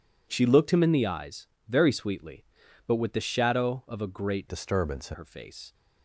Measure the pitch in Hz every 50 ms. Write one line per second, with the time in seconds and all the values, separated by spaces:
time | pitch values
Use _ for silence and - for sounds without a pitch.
0 | _ _ _ _ _ _ - - 123 120 127 147 156 - 180 175 170 170 160 139
1 | 113 98 87 76 73 71 - - - _ _ _ _ 107 110 135 - - 113 -
2 | - 104 95 - 80 78 67 - _ _ _ _ _ _ - _ _ - 117 117
3 | 117 110 - 110 - - - - 120 120 120 123 123 123 123 127 _ - 117 104
4 | 110 95 95 - 101 101 98 98 - _ 90 - - - 98 95 87 76 69 69
5 | - - - - 78 _ - - 57 - - - - - _ _ _ _ _ _